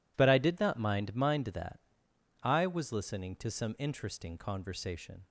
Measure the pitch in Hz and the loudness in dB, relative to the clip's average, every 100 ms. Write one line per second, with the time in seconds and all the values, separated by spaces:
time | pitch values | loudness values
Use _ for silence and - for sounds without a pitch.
0 | _ - 135 131 151 175 208 117 107 101 | _ 4 8 8 4 2 0 2 2 2
1 | 101 113 139 147 113 90 85 - _ _ | 0 0 2 2 -2 -6 -8 -10 _ _
2 | _ _ _ _ 120 151 185 170 147 110 | _ _ _ _ 0 2 2 -2 -2 -4
3 | - 101 92 95 117 - 113 110 143 139 | -2 -6 -6 -4 -6 -4 -4 -2 -4 -4
4 | 104 - 85 82 - 98 92 90 98 87 | -8 -8 -10 -8 -6 -4 -6 -6 -6 -6
5 | - 90 - | -10 -16 -16